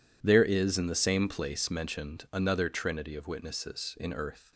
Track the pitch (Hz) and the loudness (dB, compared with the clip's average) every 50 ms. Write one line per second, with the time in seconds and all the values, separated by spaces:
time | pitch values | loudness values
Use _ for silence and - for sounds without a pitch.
0 | _ _ _ _ - 104 104 113 113 - 98 95 95 98 92 95 87 85 85 - | _ _ _ _ 6 8 8 8 8 6 4 2 2 2 2 0 0 0 0 0
1 | - 95 95 95 98 98 - - 78 71 69 - - - 87 82 82 78 - - | 2 2 4 4 2 0 0 -4 -4 -4 -4 -6 -4 -4 -4 -4 -4 -4 -6 -6
2 | 76 73 78 - - - - 95 95 95 95 92 87 85 - - - 90 80 78 | -6 -8 -10 -12 -14 -8 -4 -2 0 2 2 2 0 -2 -2 -2 -2 -2 -2 -2
3 | 76 78 76 73 73 85 82 78 80 80 - - - - - - - - - - | -6 -8 -8 -8 -6 -8 -8 -8 -8 -8 -8 -8 -8 -8 -10 -8 -10 -10 -8 -6
4 | - 82 67 - 76 71 - - - - _ | -6 -6 -4 -4 -6 -6 -8 -12 -20 -20 _